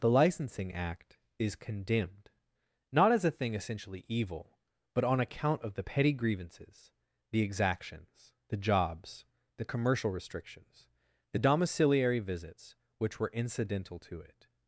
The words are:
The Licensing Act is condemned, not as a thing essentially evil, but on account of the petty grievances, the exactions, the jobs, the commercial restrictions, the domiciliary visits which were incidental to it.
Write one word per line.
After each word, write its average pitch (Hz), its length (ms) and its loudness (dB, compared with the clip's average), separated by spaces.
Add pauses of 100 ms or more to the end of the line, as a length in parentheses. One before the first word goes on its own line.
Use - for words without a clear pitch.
The 120 180 6
Licensing 135 540 0
Act 87 460 -6 (180)
is 110 180 -2
condemned, 101 760 -4 (600)
not 180 200 6
as 226 120 2
a 175 60 4
thing 123 240 -4
essentially 101 540 -8
evil, 101 500 -4 (380)
but 127 80 2
on 127 160 2
account 147 420 -2
of 110 140 -8
the 101 80 -6
petty 143 320 2
grievances, 110 800 -6 (400)
the 110 80 2
exactions, 95 920 -4 (140)
the 110 100 -4
jobs, 92 680 0 (320)
the 113 80 -6
commercial 120 460 0
restrictions, - 760 -12 (460)
the 131 60 0
domiciliary 139 840 4
visits 87 560 -8 (200)
which 110 220 -4
were 107 140 0
incidental 104 680 -4
to 82 220 -12
it. - 260 -20 (220)